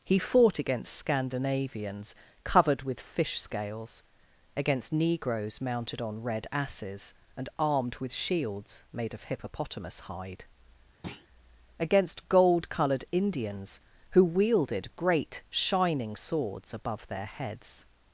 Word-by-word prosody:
He 190 +1 +3
fought 230 -2 +5
against 130 -5 +1
Scandinavians 130 -7 0 0.3
covered 145 -2 +5
with 130 -2 -5
fish - - 0
scales, 105 +2 -4 0.5
against 140 -5 +1
negroes 135 -10 0
mounted 120 -3 -4
on 110 -1 -6
red 110 -2 -4
asses 110 -9 -1 0.2
and 130 - -5
armed 135 -6 +1
with 130 +1 -7
shields 115 - -1
made 115 -2 -5
of - - -12
hippopotamus - - -5
hide, 95 +1 -11 1.3
against 175 +1 +2
gold 180 -3 +6
coloured 135 -5 0
Indians 110 - -1 0.3
who 185 +1 +8
wielded 190 - +1
great, 170 -4 0
shining 155 - +3
swords - - -2
above - - -7
their - - -7
heads. - - -6
135 Hz, 115 wpm, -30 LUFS, 110-165 Hz, 1.3 s, who